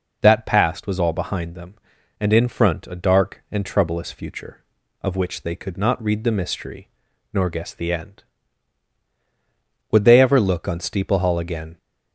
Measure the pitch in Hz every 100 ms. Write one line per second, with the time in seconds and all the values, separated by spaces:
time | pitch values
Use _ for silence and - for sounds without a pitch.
0 | _ _ 107 110 - 107 85 82 - 92
1 | 85 82 85 95 85 87 90 - _ _
2 | _ _ 107 110 123 - 104 85 - 90
3 | 92 95 98 - _ 104 95 - 85 85
4 | - - 95 - - - _ _ _ _
5 | 92 92 90 - 85 87 - 87 107 127
6 | 107 107 113 104 87 - - - - _
7 | _ _ _ 101 92 82 85 - 85 85
8 | 85 98 _ _ _ _ _ _ _ _
9 | _ _ _ _ _ _ _ _ _ 110
10 | 101 123 131 135 98 87 - 87 - 101
11 | 92 95 92 85 85 80 80 82 _ _
12 | _